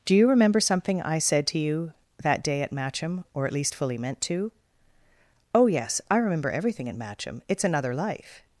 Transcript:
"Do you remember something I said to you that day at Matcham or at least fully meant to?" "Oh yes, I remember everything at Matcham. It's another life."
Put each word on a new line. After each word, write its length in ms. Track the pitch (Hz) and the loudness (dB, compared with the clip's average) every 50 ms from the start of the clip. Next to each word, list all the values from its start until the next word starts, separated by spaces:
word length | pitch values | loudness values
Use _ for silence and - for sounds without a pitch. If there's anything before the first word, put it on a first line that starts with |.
| _ | _
"Do 100 | - 190 | 4 6
you 120 | 202 226 247 | 6 6 6
remember 300 | 269 240 220 208 208 220 | 6 6 6 6 4 2
something 420 | - - 190 185 - - 190 180 | 2 2 0 0 0 -2 -4 -2
I 180 | - - 160 160 | -2 -2 -2 0
said 280 | - - 160 147 147 | 0 2 2 2 0
to 120 | - - 165 | 0 -2 -2
you 340 | 151 151 151 160 170 160 - _ _ _ _ - | -2 0 -2 -2 -4 -6 -10 _ _ _ _ -4
that 220 | - 233 233 233 - | 0 0 0 0 0
day 180 | 156 143 143 | -2 -2 -2
at 100 | 143 - | -4 -4
Matcham 520 | 139 139 131 135 - - 165 165 180 185 175 _ _ | -4 -6 -6 -6 -6 -6 -6 -6 -6 -6 -8 _ _
or 120 | 143 135 | -4 -4
at 80 | 135 - | -2 -2
least 220 | 143 143 - - | -2 -4 -4 -4
fully 220 | - 147 131 123 | -4 -4 -4 -2
meant 240 | 117 120 131 135 _ | -4 -6 -6 -6 _
to?" 300 | - - 175 180 202 226 _ _ _ _ _ _ _ _ _ _ _ _ _ _ _ _ _ _ _ _ - | -6 -4 -4 -4 -4 -6 _ _ _ _ _ _ _ _ _ _ _ _ _ _ _ _ _ _ _ _ 4
"Oh 140 | 226 254 | 4 4
yes, 340 | 233 170 131 113 - - - - _ | 6 4 0 -2 -4 -6 -8 -2 _
I 80 | 202 | 0
remember 320 | 233 233 208 175 160 139 135 | 2 2 2 0 0 0 -2
everything 400 | 87 143 196 240 214 - 131 120 | -2 0 -2 -2 -4 -4 -8 -8
at 80 | - | -8
Matcham. 440 | 117 117 101 101 - - - - 120 _ | -8 -8 -10 -10 -10 -10 -10 -10 -12 _
It's 160 | - 170 - - | -4 -2 0 0
another 300 | 185 160 147 131 123 123 | 0 2 0 0 -2 -2
life." 500 | 139 190 220 165 - - - - - _ _ _ _ | -2 -2 -4 -6 -8 -12 -20 -20 -20 _ _ _ _